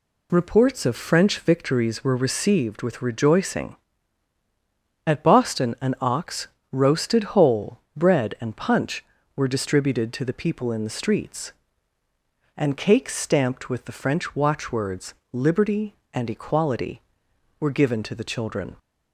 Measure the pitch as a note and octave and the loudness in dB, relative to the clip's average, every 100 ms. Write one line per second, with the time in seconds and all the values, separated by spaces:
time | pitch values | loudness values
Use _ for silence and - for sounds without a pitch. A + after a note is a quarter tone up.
0 | _ _ _ F3 - G#3 B3+ - D#3 A#2 | _ _ _ 0 4 4 4 2 -4 -4
1 | - E3 G3+ - - E3 - B2+ A2+ A2 | 2 4 4 2 0 0 0 0 0 -2
2 | C3+ B2+ B2+ - G3+ G3 A2+ G2+ A#2+ - | -2 -2 -2 -2 2 2 0 -4 -8 -4
3 | B2 A2+ C#3+ F3+ - - B1 - _ _ | -6 2 4 4 2 -8 -10 -14 _ _
4 | _ _ _ _ _ _ _ _ _ _ | _ _ _ _ _ _ _ _ _ _
5 | - D3+ D#3 E3+ A#3+ - B2 A#2 C3 C3 | -2 2 6 6 4 -2 -4 -2 -4 -2
6 | B2+ A#2+ - - - _ _ C3+ C3+ D#3+ | -2 -2 -4 -12 -12 _ _ 0 2 2
7 | - A#3 G#3 G#3+ D3+ A2 - - _ D3 | 2 0 2 6 6 4 -4 -14 _ 0
8 | F3 E3+ G#2+ - A2+ - - A#3 A2 - | 2 2 0 -6 -10 -8 0 0 0 -10
9 | _ _ _ - C3+ C3 - D3 C#3 B2 | _ _ _ -4 -2 -2 2 2 2 -2
10 | A2+ - B2+ - E3+ D#3 A#2+ A2+ A2 - | -4 -6 -8 -4 -6 -4 -4 -4 -6 -4
11 | - G#3 - - - _ _ _ _ _ | -2 -2 -2 -14 -16 _ _ _ _ _
12 | _ _ _ _ _ - C#3+ C3+ - A#3+ | _ _ _ _ _ -6 -4 -2 2 2
13 | - - - D3+ B2+ C3 - B2 - - | 2 -10 0 2 2 -2 -6 -8 -8 -6
14 | C3+ D#3+ - - D3 D3+ - A#2 G2+ F#2 | -2 -2 -4 -2 -2 -2 -6 -4 -4 -8
15 | - _ _ B2 C#3+ F3 G#3 G#3 G#3+ _ | -12 _ _ -2 0 2 0 -2 -6 _
16 | _ C3 A#2 - - D#3 D#3+ A2+ F2 - | _ -6 -6 -8 -2 0 0 -4 -6 -10
17 | _ _ _ _ _ _ D3+ C3 C#3 A2+ | _ _ _ _ _ _ -4 0 0 0
18 | G#2 A2+ A2+ - A2 G#2 F2+ - _ _ | -6 -10 -8 -6 -6 -6 -10 -14 _ _
19 | _ | _